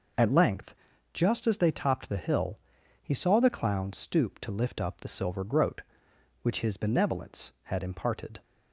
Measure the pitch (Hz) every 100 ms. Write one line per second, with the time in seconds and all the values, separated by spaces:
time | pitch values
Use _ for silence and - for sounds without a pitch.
0 | _ - 110 143 160 98 - - _ _
1 | _ - 180 233 233 208 170 - 139 131
2 | - 98 - 131 - 104 _ _ _ _
3 | - 139 180 214 247 - 110 98 98 -
4 | - 170 117 - - 101 123 - 90 -
5 | - - 92 95 98 143 110 - - _
6 | _ _ _ _ 120 - 113 98 107 131
7 | 196 90 - - - _ - 95 90 90
8 | 120 110 - 110 _ _ _